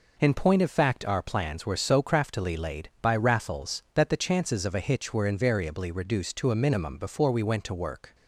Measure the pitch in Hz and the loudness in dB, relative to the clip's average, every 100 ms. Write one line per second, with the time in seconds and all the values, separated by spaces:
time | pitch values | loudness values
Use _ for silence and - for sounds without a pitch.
0 | _ _ 147 135 185 190 175 - 143 - | _ _ 2 4 4 4 4 4 2 2
1 | 101 95 - 110 80 82 - 92 - 135 | -2 -2 0 -2 -2 -4 -4 -2 2 2
2 | - 156 139 - 92 82 82 73 - _ | 4 0 0 -4 -4 -4 -6 -8 -12 _
3 | 113 113 120 113 - 73 67 - _ - | 0 2 4 2 0 -8 -8 -10 _ 0
4 | 151 156 - 185 170 107 95 92 - 131 | 2 0 0 0 0 -2 -2 -2 -2 -2
5 | - 113 101 98 127 110 80 82 90 85 | -2 -2 0 2 2 2 -2 -4 -6 -6
6 | 92 110 87 - 131 110 139 107 78 67 | -2 -2 -2 -2 0 2 2 0 -2 -8
7 | - - 147 120 104 110 - 90 82 - | -10 0 0 2 0 -2 -4 -6 -6 -8
8 | - _ | -16 _